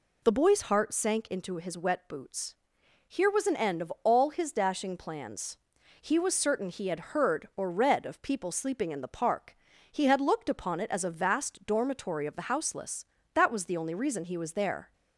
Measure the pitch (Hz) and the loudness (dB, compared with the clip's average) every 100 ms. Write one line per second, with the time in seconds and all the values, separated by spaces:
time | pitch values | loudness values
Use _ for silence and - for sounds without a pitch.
0 | _ _ - 214 349 403 - 208 214 - | _ _ 2 4 4 4 2 0 2 -2
1 | 220 220 - 185 185 175 175 170 180 180 | 0 -2 -4 -8 -6 -8 -8 -4 -2 -2
2 | _ 147 127 - - _ _ _ _ _ | _ -12 -10 -10 -10 _ _ _ _ _
3 | _ - 392 415 381 311 214 165 165 - | _ 2 2 4 0 0 0 0 -6 0
4 | 220 240 294 294 262 - 190 185 196 180 | 4 6 4 0 -4 0 0 0 -6 -6
5 | - 156 117 104 - - _ _ _ _ | -8 -8 -8 -8 -10 -12 _ _ _ _
6 | - 320 370 - 294 277 190 - 190 165 | 0 2 2 2 0 0 -4 -4 -4 -4
7 | - 302 247 156 - - 190 175 269 147 | -4 2 2 2 -4 -6 -4 2 4 4
8 | 127 - - 277 180 - 269 262 175 143 | 0 -10 -4 -4 -2 -4 -4 -2 -2 -4
9 | 127 - 240 143 - _ _ _ _ - | -8 0 0 0 -6 _ _ _ _ 2
10 | 277 269 277 453 - 208 185 165 220 185 | 4 6 4 2 0 -4 -2 -2 -2 -2
11 | 180 165 185 233 - - - 214 262 262 | -2 0 0 0 -2 -10 -2 0 0 -4
12 | - 156 147 156 - 269 - 139 - - | -4 -4 -4 -6 -4 -2 -2 -6 -8 -10
13 | - _ _ - 370 226 175 170 165 175 | -12 _ _ 2 2 0 -2 -2 -2 -2
14 | 285 214 175 180 160 - 196 82 - _ | -2 -4 -6 -6 -4 -2 -2 -2 -10 _
15 | _ | _